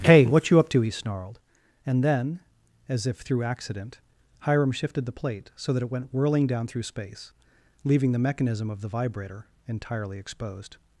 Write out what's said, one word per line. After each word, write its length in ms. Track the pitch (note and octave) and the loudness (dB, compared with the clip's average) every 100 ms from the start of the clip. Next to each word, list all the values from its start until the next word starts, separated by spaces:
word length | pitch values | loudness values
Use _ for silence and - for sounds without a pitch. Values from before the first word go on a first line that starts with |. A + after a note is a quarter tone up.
"Hey, 220 | - E3 | 10 8
what 240 | A#2+ D#3 - | 8 4 6
you 100 | E3 | 4
up 100 | D#3+ | 6
to?" 120 | C3 | 2
he 80 | A2 | 0
snarled 500 | - A2+ G2 F#2 A2 _ _ _ _ | -4 -8 -8 -10 -16 _ _ _ _
and 180 | - B2+ | -2 0
then, 360 | C#3 C#3 B2+ F3 _ _ _ _ - | 2 2 -2 -6 _ _ _ _ -6
as 160 | B2 | -4
if 120 | B2+ - | -4 -6
through 260 | - B2+ | -4 -2
accident, 560 | A#2+ B2 - G2+ A2 - _ _ _ _ | -2 -6 -8 -10 -10 -16 _ _ _ _
Hiram 260 | - D3 C#3 | 2 2 2
shifted 340 | B2 D3+ - | -2 -4 -4
the 60 | A#2+ | -6
plate 400 | - C#3+ G2+ - | -6 -6 -6 -12
so 180 | - - | -10 -4
that 100 | B2+ | -2
it 80 | A#2+ | -2
went 200 | B2+ B2 | -6 -4
whirling 360 | C3 D3 D3 C3+ | -2 2 2 2
down 180 | A#2+ | 0
through 160 | A#2 A#2+ | -4 -6
space, 520 | A2 - G2+ A2 - _ _ _ _ _ | -8 -10 -12 -14 -20 _ _ _ _ _
leaving 280 | C#3 C#3+ C3 | 0 2 2
the 140 | A#2+ | 2
mechanism 460 | C3 C#3+ B2+ G#2+ A2 | 0 0 -2 -2 -6
of 100 | G#2 | -8
the 80 | G#2+ | -6
vibrator 560 | A2+ B2 G#2 F#2+ G2 - _ - | -4 -4 -6 -12 -14 -20 _ -8
entirely 500 | A2 - A2+ G2+ G2 | -8 -6 -6 -6 -10
exposed. 600 | - - A2 F#2+ - - _ _ | -14 -10 -10 -10 -16 -20 _ _